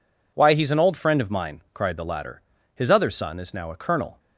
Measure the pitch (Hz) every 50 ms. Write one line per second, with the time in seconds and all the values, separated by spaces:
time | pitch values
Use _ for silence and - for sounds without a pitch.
0 | _ _ _ _ _ _ _ - 151 151 160 151 156 135 151 156 165 190 165 -
1 | - 156 156 143 113 95 104 95 87 78 73 76 _ _ _ - 107 92 85 87
2 | 82 85 85 76 73 - 62 - _ _ _ _ _ _ _ - 127 123 190 220
3 | 180 117 - - 101 78 82 90 90 - - 95 85 82 82 - - - 85 160
4 | 90 - - _ _ _ _